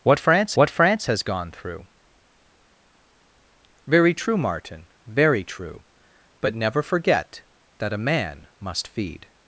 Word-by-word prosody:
What 140 +2 +5
France 190 +8 +3
what 145 +2 +5
France 185 +5 +3
has 110 -4 0
gone 90 -4 -6
through" - - -13 2.0
"Very 170 +3 +5
true, 225 +6 -2
Martin, 85 - -5 0.2
very 140 0 +3
true, - - -13 0.6
But 105 - -1
never 110 +5 -1
forget 175 +2 -1 0.3
that 105 0 -5
a 105 - -5
man 110 - -3
must - - -5
feed." - - -9
140 Hz, 125 wpm, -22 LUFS, 105-170 Hz, 2.0 s, What